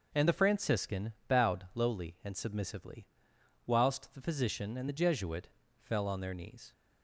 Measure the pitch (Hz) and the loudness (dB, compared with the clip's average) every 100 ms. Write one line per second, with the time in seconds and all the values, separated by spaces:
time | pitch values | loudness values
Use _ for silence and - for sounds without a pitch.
0 | _ 147 156 - 196 208 - 113 - 95 | _ 2 2 4 4 4 2 2 2 -2
1 | 107 - _ 127 110 95 92 117 120 104 | -4 -8 _ 4 4 2 -4 0 0 0
2 | 85 - 101 98 110 104 98 98 - - | -6 -6 -10 -6 -4 -2 -4 -6 -10 -14
3 | - _ _ _ _ _ - 117 131 - | -16 _ _ _ _ _ 0 4 4 0
4 | - 139 170 147 117 - 104 123 131 143 | -12 -8 -6 0 -2 -2 -6 -4 -6 0
5 | 175 135 92 82 - _ _ _ _ 107 | 0 0 -2 -4 -8 _ _ _ _ -2
6 | 101 95 95 92 90 120 - _ _ _ | 0 -2 -4 -6 -10 -14 -20 _ _ _